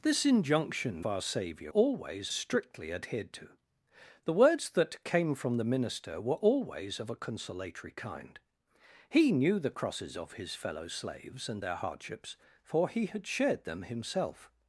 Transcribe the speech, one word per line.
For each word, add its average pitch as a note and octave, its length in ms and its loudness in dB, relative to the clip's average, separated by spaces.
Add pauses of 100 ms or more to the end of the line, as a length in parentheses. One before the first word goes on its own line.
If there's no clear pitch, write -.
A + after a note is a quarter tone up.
This D4+ 220 2
injunction D3+ 800 4
our G2+ 160 0
Saviour E2 520 -4
always G3+ 640 2
strictly - 600 -4
adhered G2 420 -6
to. - 160 -18 (760)
The E3 80 -2
words C#4 380 6
that - 340 0
came E3 320 2
from A#2+ 180 0
the A#2 80 2
minister A2+ 580 -2
were B2 140 0
always C3 640 0
of A2+ 100 -8
a A#2 60 -4
consolatory F#2 800 -8
kind. - 480 -12 (680)
He D4+ 220 6
knew E3+ 300 4
the C3+ 100 0
crosses F2 460 -6
of E2 160 -8
his F2+ 200 -10
fellow E2+ 360 -6
slaves - 600 -8
and G#2 140 -6
their F2+ 140 -2
hardships, - 640 -8 (260)
for - 260 2
he A3+ 160 0
had G3+ 220 -6
shared - 380 0
them E2 180 -6
himself. - 680 -4 (180)